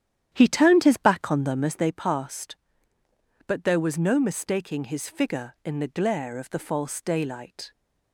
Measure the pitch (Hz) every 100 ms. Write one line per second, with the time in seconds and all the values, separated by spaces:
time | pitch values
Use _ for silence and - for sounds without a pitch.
0 | _ _ _ - 240 - 320 359 302 240
1 | 214 180 - 143 139 131 147 - 160 -
2 | 190 147 135 - - - _ _ _ _
3 | _ _ _ _ - 185 185 175 160 151
4 | 170 277 240 - - 190 185 147 123 147
5 | - - 285 135 123 _ - 147 143 -
6 | 214 185 127 123 131 165 - 151 143 -
7 | - 160 143 123 123 - - _ _ _
8 | _